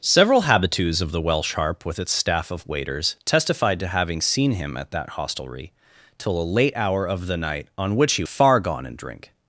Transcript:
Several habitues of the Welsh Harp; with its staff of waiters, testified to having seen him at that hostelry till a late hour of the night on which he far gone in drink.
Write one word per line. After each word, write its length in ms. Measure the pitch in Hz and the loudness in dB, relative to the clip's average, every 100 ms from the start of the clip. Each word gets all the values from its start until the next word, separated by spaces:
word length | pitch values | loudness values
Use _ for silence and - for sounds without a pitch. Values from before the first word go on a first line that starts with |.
Several 380 | - 165 208 262 | 4 4 6 4
habitues 580 | 156 110 90 - 87 82 | 6 4 4 0 0 0
of 120 | 82 | -2
the 100 | 82 | -2
Welsh 320 | 82 80 - | 0 0 0
Harp; 320 | - 78 85 | -2 -2 -2
with 140 | 85 80 | -6 -6
its 120 | 90 | -2
staff 380 | - - 85 - | -2 0 0 -2
of 160 | 87 | -10
waiters, 520 | - 73 69 69 87 - | -6 -6 -4 -4 -4 -4
testified 560 | - 156 - 131 113 90 | 0 2 2 2 2 0
to 80 | 92 | -2
having 320 | 92 87 82 | 0 0 0
seen 340 | - - 139 | 0 2 0
him 220 | 101 73 | 0 -4
at 140 | 64 69 | -8 -6
that 200 | 80 - | -8 -6
hostelry 640 | - 71 - 65 64 80 _ _ _ _ _ | -8 -6 -6 -10 -12 -14 _ _ _ _ _
till 240 | 107 85 | -2 0
a 100 | 82 | 0
late 240 | 104 139 | 2 2
hour 320 | - 101 95 90 | 2 -2 0 -2
of 200 | 95 90 | -4 -2
the 100 | 87 | -4
night 300 | 80 76 - - | -2 -6 -8 -4
on 180 | 98 | -2
which 180 | 107 147 | 2 2
he 100 | - 80 | 2 -4
far 340 | - 135 123 | 4 4 6
gone 260 | 92 71 65 | 2 -4 -8
in 100 | 60 | -12
drink. 360 | 65 55 - _ | -12 -14 -20 _